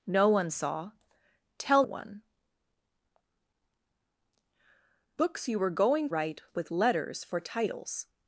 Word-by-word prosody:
No 195 +2 +5
one 200 -5 +3
saw: 160 +5 -4 0.7
tell 275 0 +6
one. 215 -5 -7 2.9
Books 325 -3 -1
you 220 -3 0
were 190 -1 +1
going 280 - +2
write 155 - -3
with 170 -1 -5
letters 215 +9 0
for 175 - -4
titles. 220 +5 -4
205 Hz, 100 wpm, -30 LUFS, 175-240 Hz, 2.9 s, tell